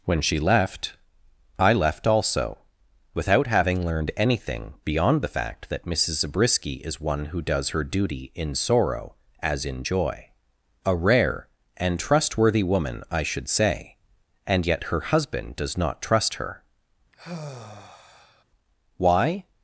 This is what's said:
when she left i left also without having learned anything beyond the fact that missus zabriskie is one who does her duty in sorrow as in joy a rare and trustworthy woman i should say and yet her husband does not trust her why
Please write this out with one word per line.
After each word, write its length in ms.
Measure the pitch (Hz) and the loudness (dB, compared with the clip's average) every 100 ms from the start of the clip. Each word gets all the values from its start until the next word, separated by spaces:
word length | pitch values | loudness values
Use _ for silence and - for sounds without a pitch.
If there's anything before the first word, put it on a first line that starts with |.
when 160 | - 82 | 0 0
she 180 | - 76 | 0 0
left 580 | 80 113 95 - - - _ _ _ _ _ - | 4 4 2 -4 -10 -10 _ _ _ _ _ 2
i 140 | 95 | 4
left 340 | 113 78 - 113 | 4 2 0 2
also 520 | 110 - - 57 - _ _ _ _ _ | 2 2 -2 -4 -8 _ _ _ _ _
without 340 | - 90 104 139 | -4 2 2 4
having 380 | 107 87 92 | 2 2 0
learned 260 | 87 80 78 - | 0 -2 -2 0
anything 560 | 113 117 - 58 53 - | 0 0 -4 -8 -10 -8
beyond 400 | - 76 95 151 | -4 0 2 2
the 120 | 71 | 0
fact 380 | - 55 - - | -4 -6 -10 -8
that 180 | 73 82 | -6 -4
missus 340 | 82 - 78 | -2 -2 -2
zabriskie 640 | 78 85 120 - 73 65 | -2 2 2 2 -2 -6
is 160 | - - | -8 -6
one 260 | 78 73 76 | -4 -4 -4
who 140 | 87 | -4
does 280 | 76 71 67 | -2 -2 0
her 140 | 82 | -4
duty 480 | 69 95 98 65 65 | -2 -2 -2 -4 -10
in 180 | - 78 | -6 -4
sorrow 640 | 67 - 120 80 58 - _ _ _ | -4 2 2 2 -2 -8 _ _ _
as 240 | 76 71 | -4 -2
in 180 | 71 64 | -4 -6
joy 460 | 65 92 73 - - _ _ _ _ _ | -2 0 0 -4 -16 _ _ _ _ _
a 100 | - | -2
rare 520 | 90 90 123 78 - - _ _ - | 2 4 4 2 -2 -12 _ _ -4
and 220 | 90 85 | -2 -2
trustworthy 640 | - 151 - - 110 107 | 2 2 2 2 4 4
woman 400 | 90 95 71 57 - | 2 2 0 -6 -4
i 120 | 85 | -2
should 260 | 73 - 62 | -2 -4 -4
say 480 | - 107 - - _ _ _ _ _ - | 2 2 0 -8 _ _ _ _ _ 0
and 200 | 95 82 | 0 2
yet 180 | 80 | -2
her 160 | - 80 | -2 -4
husband 540 | - 160 151 62 55 | 2 0 0 -6 -8
does 220 | 58 71 - | -6 -6 -2
not 260 | 80 - | -2 -2
trust 320 | - 110 - | 0 0 0
her 280 | - - - _ _ _ _ _ _ 160 170 147 127 107 104 101 - - - _ _ _ _ _ _ _ _ | -4 -8 -10 _ _ _ _ _ _ -12 -12 -10 -14 -16 -18 -20 -20 -20 -20 _ _ _ _ _ _ _ _
why 480 | 90 87 127 190 - _ | 4 4 2 -2 -10 _